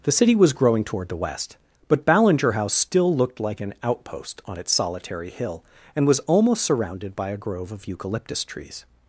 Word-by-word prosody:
The 145 - 0
city 240 +8 +6
was 185 - +6
growing 115 -4 +3
toward 90 -3 -7
the - - -6
west, - - -7 0.3
but 150 -1 +2
Ballinger 160 - +5
House 105 -1 -2
still 180 -2 +3
looked 125 -2 -1
like 105 -1 -5
an 100 0 -8
outpost 120 0 -6
on - - -11
its - - -3
solitary 90 0 -2
hill - - -8 0.3
and 145 -1 +1
was 140 - +5
almost 215 +7 +3
surrounded 95 -4 -2
by 100 -1 -5
a 100 - -7
grove 100 -1 -8
of 100 -2 -14
eucalyptus 95 +4 -6
trees. - - -13
115 Hz, 190 wpm, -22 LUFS, 100-150 Hz, 0.3 s, city